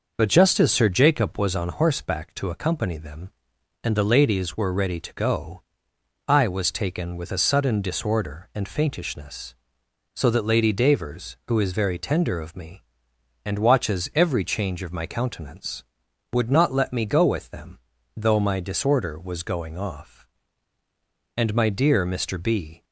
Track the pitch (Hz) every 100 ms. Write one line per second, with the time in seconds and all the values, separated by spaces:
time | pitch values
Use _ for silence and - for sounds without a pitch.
0 | _ - 107 170 190 - 147 - 110 92
1 | 147 151 101 - 101 90 87 - 160 -
2 | - 80 78 - 92 85 160 160 98 78
3 | 78 76 92 _ _ _ _ _ 117 104
4 | 104 120 139 98 90 - 95 92 95 87
5 | - - 113 92 78 87 _ _ _ _
6 | _ _ - 143 117 92 92 - 98 90
7 | 87 87 85 92 - 143 135 107 95 -
8 | 107 110 98 76 - 107 98 - 156 -
9 | 85 - 73 - - _ _ _ _ _
10 | _ - 127 113 107 113 110 101 131 143
11 | 78 80 - - - 113 98 92 98 90
12 | - 160 147 87 80 - 82 90 _ _
13 | _ _ _ _ 104 101 110 131 - 95
14 | - 147 175 123 90 - 98 90 90 85
15 | 82 - 123 - 73 80 - - _ _
16 | _ _ _ 123 117 147 170 131 131 123
17 | 110 143 170 85 - 78 78 - _ _
18 | _ - 110 107 101 95 92 92 139 143
19 | 90 80 90 87 - 90 80 85 98 76
20 | - - _ _ _ _ _ _ _ _
21 | _ _ _ - 117 107 110 98 143 117
22 | 90 90 - 90 110 113 78 82 _